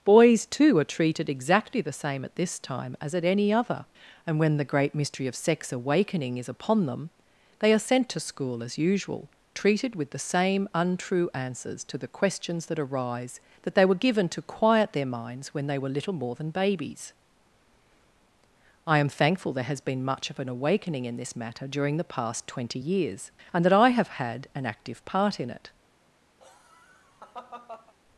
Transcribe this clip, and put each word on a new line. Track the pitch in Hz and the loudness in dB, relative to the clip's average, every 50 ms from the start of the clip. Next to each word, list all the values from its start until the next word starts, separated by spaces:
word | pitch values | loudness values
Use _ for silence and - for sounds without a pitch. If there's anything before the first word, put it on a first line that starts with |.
| _ | _
Boys, | 202 208 226 233 240 233 214 - | 10 10 10 12 10 8 6 2
too, | _ - - 285 311 233 156 | _ 2 6 6 6 8 6
are | 139 | 2
treated | - - - 165 160 156 - 160 156 | 0 0 0 0 0 2 0 -4 -4
exactly | 143 131 123 143 180 214 - - - 240 | -4 -4 2 4 4 4 4 0 -4 -4
the | - 147 139 | -4 -4 -8
same | - - 147 139 135 131 | -6 -6 -6 -6 -6 -8
at | - _ | -8 _
this | - 175 170 - | -4 -4 -4 -4
time | - - - 135 123 127 127 131 - | -10 -8 -8 -8 -8 -6 -8 -10 -8
as | 151 147 160 | -8 -4 -4
at | 180 160 | 0 2
any | 175 190 208 208 202 208 | 2 2 4 2 4 2
other, | 233 240 - 151 123 - _ _ - - - - - _ | 2 0 -2 -6 -6 -6 _ _ -20 -20 -20 -20 -12 _
and | 170 156 156 | -2 0 2
when | 160 156 151 | 4 4 2
the | 147 143 | 2 0
great | - - 143 139 147 - | 0 2 2 2 2 0
mystery | 151 147 - - - 139 | -2 -4 -4 -4 -6 -6
of | 127 - | -6 -6
sex | - - - 160 - - - | -2 -2 -2 -2 -2 -4 -10
awakening | 143 123 120 139 143 175 202 - - 170 135 123 123 | -8 -6 -2 2 2 2 2 0 -2 -4 -4 -4 -6
is | 123 120 - | -6 -8 -10
upon | 117 _ - - 220 220 180 | -12 _ 0 0 2 2 2
them, | 131 127 - 143 165 _ _ _ _ _ _ _ _ _ _ | 0 -2 -6 -10 -12 _ _ _ _ _ _ _ _ _ _
they | - 214 | 4 4
are | 220 214 | 4 4
sent | - - 254 262 247 - | 4 2 2 2 2 0
to | - 160 | -4 -8
school | - - - - 143 127 123 117 117 | -8 -10 -8 -6 -6 -4 -4 -6 -8
as | 117 - - | -8 -4 0
usual, | 151 180 202 190 - - - - 143 - _ _ _ _ _ | 2 2 2 0 -2 -6 -8 -10 -10 -16 _ _ _ _ _
treated | - - 202 214 202 - 254 233 | 2 2 2 2 4 -2 -6 -4
with | 170 143 - | -6 -6 -6
the | - 135 | -6 -10
same | - - - 180 185 190 190 196 196 - - | -6 0 0 2 2 2 2 0 -2 -2 0
untrue | 165 175 180 180 180 - - 202 180 175 - - | 0 0 0 0 -2 -2 -2 0 0 0 0 -4
answers | 135 131 131 123 - - 113 104 - - | -6 -6 -6 -8 -10 -10 -10 -10 -12 -12
to | - - 127 | -12 -10 -10
the | 135 | -10
questions | - - - - 196 - - - - 170 170 - | -12 -2 0 0 0 0 -4 -8 -6 -6 -6 -6
that | - 165 156 | -6 -4 -4
arise | 147 131 139 131 127 123 120 120 123 123 - - _ _ _ _ | -4 -4 -4 -4 -2 -4 -6 -6 -8 -12 -14 -18 _ _ _ _
that | - 190 - | -10 0 4
they | 202 190 | 6 6
were | 190 196 | 6 4
given | 180 - 262 220 214 185 165 | 2 2 2 2 2 0 0
to | - - | -4 -8
quiet | - - - - 220 220 226 220 208 - - | -12 -12 -4 2 4 4 6 4 2 0 -2
their | 147 139 | -4 -4
minds | 127 123 117 117 117 123 131 139 - - | -2 -6 -8 -8 -10 -12 -12 -14 -8 -8
when | 156 139 | -6 -4
they | 143 143 | -2 -2
were | 139 131 135 | -2 -4 -4
little | 135 143 - 214 190 | -4 -4 -4 -4 -6
more | 151 123 120 123 | -4 -4 -6 -6
than | - 156 160 | -6 -8 -6
babies. | 156 185 190 202 202 165 147 - - - - - _ _ _ _ _ _ _ _ _ _ _ _ _ _ _ _ _ _ _ _ _ _ _ _ _ _ _ _ _ _ _ _ _ _ _ | -2 0 0 0 0 -2 -4 -10 -10 -14 -16 -18 _ _ _ _ _ _ _ _ _ _ _ _ _ _ _ _ _ _ _ _ _ _ _ _ _ _ _ _ _ _ _ _ _ _ _
I | 165 156 | 4 4
am | 147 143 139 | 4 4 2
thankful | - - 151 151 185 185 - 165 131 | 2 2 2 2 2 0 -4 -4 -4
there | 131 123 | -4 -4
has | 127 147 127 | -4 -6 -4
been | _ 143 135 131 131 | _ -4 -4 -2 -2
much | 135 135 - - - | -4 -4 -4 -6 -10
of | 127 - | -8 -8
an | 135 127 | -8 -8
awakening | 123 120 135 147 190 208 - 180 156 131 123 | -6 -4 0 0 0 0 -2 -6 -6 -6 -6
in | 120 120 | -6 -8
this | 123 123 - - | -8 -10 -10 -10
matter | 120 117 113 113 - 135 | -10 -10 -10 -10 -12 -12
during | 135 135 143 143 143 147 | -6 -4 -2 -2 0 0
the | 160 175 | -2 -4
past | _ - - 120 113 120 - _ | _ -6 -6 -6 -4 -6 -8 _
twenty | - - 139 120 113 - | -10 -8 -8 -8 -6 -8
years, | 131 131 156 190 196 165 113 95 - - - _ _ - - - | -8 -4 -2 -2 -2 -2 -2 -6 -10 -14 -18 _ _ -16 -4 0
and | 175 170 | 2 4
that | 185 190 | 6 6
I | 202 233 262 | 8 6 6
have | 247 233 214 | 6 4 0
had | - - - 135 120 113 123 139 - _ | 0 -2 -6 -6 -6 -6 -8 -12 -10 _
an | 143 131 | -6 -4
active | 120 107 _ _ - 113 - _ | -4 -6 _ _ -12 -12 -12 _
part | - - 190 202 208 190 - | -4 -2 0 0 0 -2 -4
in | - 120 | -8 -8
it. | - - _ - _ _ _ _ _ _ _ _ _ _ _ _ _ _ - - - _ _ _ _ - - _ _ _ _ _ _ _ 208 - _ 240 247 - 247 233 - - 226 220 _ - _ _ _ _ _ | -8 -12 _ -20 _ _ _ _ _ _ _ _ _ _ _ _ _ _ -20 -20 -20 _ _ _ _ -20 -20 _ _ _ _ _ _ _ -20 -18 _ -18 -18 -16 -20 -20 -16 -18 -18 -18 _ -20 _ _ _ _ _